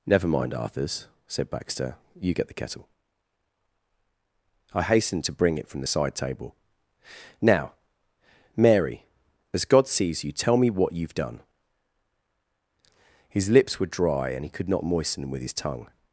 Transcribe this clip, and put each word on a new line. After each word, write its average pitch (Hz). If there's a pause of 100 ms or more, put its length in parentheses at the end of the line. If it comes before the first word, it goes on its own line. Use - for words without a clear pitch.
"Never 95
mind 65
Arthurs," 60 (200)
said -
Baxter. - (180)
"You 92
get -
the -
kettle." - (1900)
I 95
hastened 98
to -
bring 82
it -
from 69
the 67
side 69
table. 65 (880)
"Now, 92 (840)
Mary, 101 (460)
as 92
God 131
sees 85
you, 71
tell 120
me 123
what 92
you've 82
done." 60 (1900)
His 101
lips 123
were 95
dry, 71
and 65
he 76
could -
not 92
moisten. 82
them 67
with 67
his 64
tongue. 64 (240)